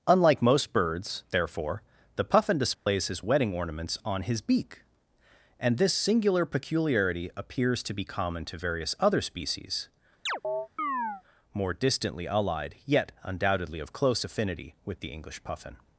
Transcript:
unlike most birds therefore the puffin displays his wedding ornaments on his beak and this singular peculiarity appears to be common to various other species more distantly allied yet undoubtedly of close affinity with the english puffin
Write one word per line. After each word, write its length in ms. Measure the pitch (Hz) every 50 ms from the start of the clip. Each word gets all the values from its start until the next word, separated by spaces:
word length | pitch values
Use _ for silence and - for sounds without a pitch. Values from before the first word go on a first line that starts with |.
| _
unlike 340 | - 175 185 180 160 139 -
most 320 | 123 120 135 147 - - -
birds 500 | 110 87 82 80 87 101 - - - - _
therefore 540 | - 90 85 80 - 85 76 76 85 107 - _ _ _ _ _ _
the 80 | - 101
puffin 340 | - - 214 214 - 190
displays 500 | 147 127 - - _ _ 104 101 - -
his 140 | - 95 -
wedding 320 | - 101 131 151 127 104 90
ornaments 460 | 87 87 82 78 80 82 - - - _
on 200 | 110 98 95 87
his 180 | 120 120 110
beak 400 | - - 262 233 - - - - _ _ _ _ _ _ _ _ _ _ - _ _ _ _ _
and 180 | - 123 120
this 160 | 123 190 180 -
singular 500 | - - 190 220 233 202 208 185 180 170
peculiarity 880 | 160 - 135 - - 156 160 160 156 127 104 98 92 85 87 87 85 -
appears 460 | 98 101 - - - 123 127 123 - -
to 100 | - 107
be 100 | 101 95
common 420 | - - - 92 87 85 85 78
to 120 | - -
various 380 | 85 90 87 82 82 80 - - -
other 220 | 185 208 196 139
species 680 | - - _ 87 78 - - - - 98 - - - _ _ _ _ _ _ _ _ - - - - 622 622 640 659 659 _ - 1077 1077 1047 1017 932 880 807 762 _ _ _ _ _ _
more 220 | _ 104 - - 85
distantly 540 | - - 131 - - - 95 62 82 87
allied 480 | - 92 107 104 92 82 78 73 73 - - _
yet 260 | 131 143 131 101 - - - -
undoubtedly 560 | 95 95 87 98 98 98 92 87 76 80 78
of 120 | 76 -
close 320 | - - 104 127 117 - -
affinity 520 | 92 - - 110 95 87 80 - 78 - _ _
with 140 | 101 95 -
the 120 | - 71
english 300 | 67 78 76 76 - -
puffin 360 | _ - 82 - - 73 - - _ _ _